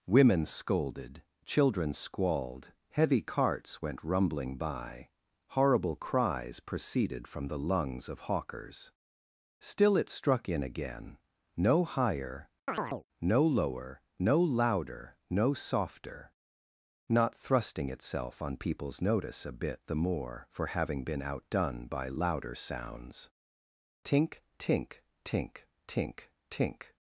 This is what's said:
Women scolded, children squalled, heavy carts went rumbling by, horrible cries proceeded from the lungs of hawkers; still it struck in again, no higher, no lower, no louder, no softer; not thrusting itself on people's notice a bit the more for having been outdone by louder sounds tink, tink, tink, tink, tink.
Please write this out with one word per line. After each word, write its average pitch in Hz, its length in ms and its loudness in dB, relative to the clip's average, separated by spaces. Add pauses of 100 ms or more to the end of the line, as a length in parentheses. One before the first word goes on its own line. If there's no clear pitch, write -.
Women 101 380 8
scolded, 69 760 -4 (220)
children 92 480 2
squalled, 69 760 -2 (180)
heavy 143 320 2
carts - 600 -2
went 73 220 -6
rumbling 76 540 0
by, 62 520 -6 (400)
horrible 113 460 2
cries 67 640 -2
proceeded 82 680 -4
from 71 200 -6
the 73 120 -4
lungs 71 500 -2
of 71 120 -8
hawkers; 60 680 -6 (680)
still 202 360 4
it 147 140 2
struck - 400 0
in 80 140 2
again, 60 560 -6 (360)
no 127 280 6
higher, 76 680 -2 (720)
no 110 240 6
lower, 67 560 0 (180)
no 123 220 4
louder, 101 760 0 (120)
no 117 240 4
softer; - 800 -4 (760)
not 117 240 4
thrusting 113 560 0
itself 65 540 -6
on 71 160 -4
people's 71 460 -4
notice 98 420 0
a 71 60 -6
bit 64 340 -6
the 80 100 -4
more 76 540 -2
for - 180 -4
having 73 360 -2
been 71 180 -4
outdone 69 640 -2
by 65 240 -4
louder 69 460 -2
sounds 58 720 -8 (760)
tink, 147 360 2 (180)
tink, - 440 -2 (220)
tink, - 340 -2 (280)
tink, - 360 -4 (280)
tink. - 420 -4 (160)